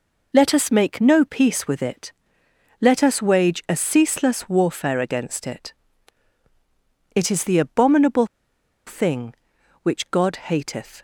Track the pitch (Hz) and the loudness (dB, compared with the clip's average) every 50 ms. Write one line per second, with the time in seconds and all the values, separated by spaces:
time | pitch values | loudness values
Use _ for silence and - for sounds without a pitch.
0 | _ _ _ _ _ _ - 262 277 - - 285 - - 233 208 202 180 - - | _ _ _ _ _ _ 4 4 4 6 2 -2 0 2 2 2 2 0 -2 2
1 | 214 254 311 320 285 _ - - 269 240 - - - - 139 139 131 123 - _ | 4 4 4 4 2 _ 0 0 0 0 0 -4 -6 -6 -4 -4 -4 -8 -8 _
2 | - - _ _ _ _ _ _ _ _ _ _ _ _ _ _ 226 240 254 - | -20 -20 _ _ _ _ _ _ _ _ _ _ _ _ _ _ 2 2 4 4
3 | 285 277 - - 220 196 190 185 180 175 170 - _ - 175 - - - - 302 | 2 0 0 0 0 2 2 4 4 2 0 -2 _ -6 -6 -4 -4 0 2 2
4 | 311 - - - - 254 233 - - - 185 185 185 175 - - - 143 131 127 | 2 2 0 -2 -2 -2 -2 -4 -6 -2 0 0 0 0 -2 -4 -4 -4 -2 -2
5 | 127 123 127 123 120 - - - - 135 123 - - - _ _ _ _ _ _ | -4 -4 -4 -6 -6 -8 -12 -10 -10 -12 -12 -12 -18 -20 _ _ _ _ _ _
6 | _ _ _ _ _ _ _ _ _ _ _ _ _ _ _ _ _ _ _ _ | _ _ _ _ _ _ _ _ _ _ _ _ _ _ _ _ _ _ _ _
7 | _ _ _ 202 175 - 208 175 - 196 185 165 151 - _ - 247 269 294 302 | _ _ _ -4 -2 -2 -4 -4 -2 -2 0 0 -2 0 _ 2 2 4 4 4
8 | 285 285 - 254 233 - _ _ _ _ _ _ _ _ _ _ _ - - - | 2 2 2 -2 -2 -2 _ _ _ _ _ _ _ _ _ _ _ -20 -8 -4
9 | 214 175 139 123 120 117 - _ _ _ _ _ _ _ _ _ _ 170 - - | -4 -4 -2 -4 -8 -12 -16 _ _ _ _ _ _ _ _ _ _ -6 -6 -6
10 | - _ - 180 180 190 185 - - - 175 151 139 - - 110 - - - - | -10 _ -2 -2 -2 -2 -4 -8 -8 -4 -4 -4 -4 -6 -12 -14 -14 -14 -20 -20